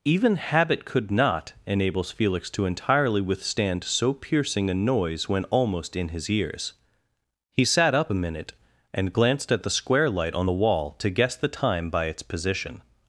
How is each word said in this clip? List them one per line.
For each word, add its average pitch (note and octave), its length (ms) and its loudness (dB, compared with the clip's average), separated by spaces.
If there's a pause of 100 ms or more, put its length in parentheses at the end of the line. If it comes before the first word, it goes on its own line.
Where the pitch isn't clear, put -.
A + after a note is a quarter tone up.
Even G3 340 4
habit D#3+ 460 0
could G#2+ 280 -2
not G2+ 420 0 (140)
enables F#2+ 440 0
Felix F#2 400 0
to G2+ 140 0
entirely A2 560 0
withstand F#2 640 -2
so - 300 0
piercing C#3 560 -2
a F2+ 40 0
noise F#2+ 560 0
when F#2+ 160 0
almost G#2+ 500 0
in F2+ 140 -2
his D#2+ 200 -8
ears. G#2 440 -4 (760)
He C3 140 2
sat E3 280 2
up D3 180 0
a G#2 60 0
minute, E2 380 -4 (420)
and F#2+ 180 -2
glanced B2 400 2
at G#2 120 0
the G2+ 60 -4
square C#3 400 2
light E2+ 240 -2
on F2+ 140 0
the F#2 60 2
wall F2+ 480 0
to G#2+ 100 0
guess A#2 260 2
the - 120 -2
time F2+ 420 -2
by E2 160 0
its D#2+ 180 -6
position. F#2 580 -4 (280)